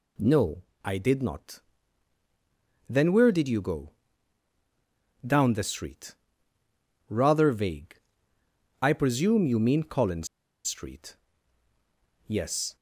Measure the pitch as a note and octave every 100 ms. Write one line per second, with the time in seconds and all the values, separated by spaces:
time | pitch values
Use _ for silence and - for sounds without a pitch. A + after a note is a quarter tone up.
0 | _ - G#2+ D3+ F2+ E2 _ _ - G2
1 | A2 C3+ A#2 C#2+ - - _ _ _ _
2 | _ _ _ _ _ _ _ _ - B2
3 | E3 G3+ A#3+ F3 C3+ A2+ F#2+ D#2 C#2+ _
4 | _ _ _ _ _ _ _ _ _ _
5 | _ _ A#2+ C#3+ C3 G#2+ G2 - D#2 -
6 | - _ _ _ _ _ _ _ _ _
7 | _ A2 C#3 D#3 D#3 A2 G2+ D2+ D#2+ -
8 | _ _ _ _ _ _ _ _ C3+ D3+
9 | C3+ A#2+ F#3+ A3+ D#3+ A#2 A2+ D3+ D#3 -
10 | G#2+ E2+ E2 _ _ _ - - C2+ C2
11 | - _ _ _ _ _ _ _ _ _
12 | _ _ - G#2+ D#2+ - - -